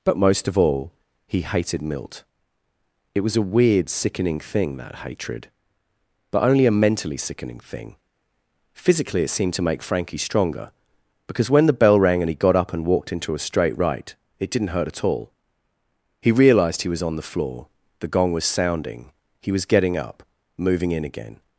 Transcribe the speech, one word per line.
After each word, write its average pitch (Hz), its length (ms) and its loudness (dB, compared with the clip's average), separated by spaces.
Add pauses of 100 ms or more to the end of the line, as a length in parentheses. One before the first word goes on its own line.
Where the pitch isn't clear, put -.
But - 140 0
most 98 300 2
of 92 100 -2
all, 76 340 2 (360)
he 95 140 -2
hated 82 400 -4
Milt. 71 420 -8 (880)
It 101 80 0
was 107 140 -2
a 104 160 0
weird, 107 380 4
sickening 87 520 -4
thing, 76 380 -4
that 60 220 -14
hatred. - 480 -12 (840)
But - 140 0
only 135 200 4
a 104 160 4
mentally 104 380 0
sickening 60 420 -10
thing. 55 360 -14 (760)
Physically, 151 500 0
it 76 80 -2
seemed 92 240 -2
to - 80 -4
make 80 200 -2
Frankie 87 340 -4
stronger, 73 540 -4 (580)
because 113 220 -2
when 147 160 6
the 139 120 2
bell 104 220 8
rang 90 220 4
and 82 80 -2
he 78 60 -4
got 92 200 4
up 90 160 0
and 82 140 -4
walked 87 260 0
into 82 220 -6
a 76 40 -6
straight 82 380 -2
right, 78 380 -4 (240)
it 95 120 -6
didn't 101 240 -4
hurt 82 140 -2
at - 160 -8
all. 67 280 -2 (920)
He 117 100 4
realized 113 500 4
he 87 120 -4
was 80 80 -6
on 82 140 -4
the 78 140 -10
floor; 65 380 -8 (320)
the 85 80 -8
gong 90 240 0
was 82 140 -4
sounding; 73 680 -4 (300)
he 101 100 -4
was 95 180 -4
getting 92 280 4
up, - 240 -10 (340)
moving 87 360 0
in 80 120 -4
again. 55 360 -12 (180)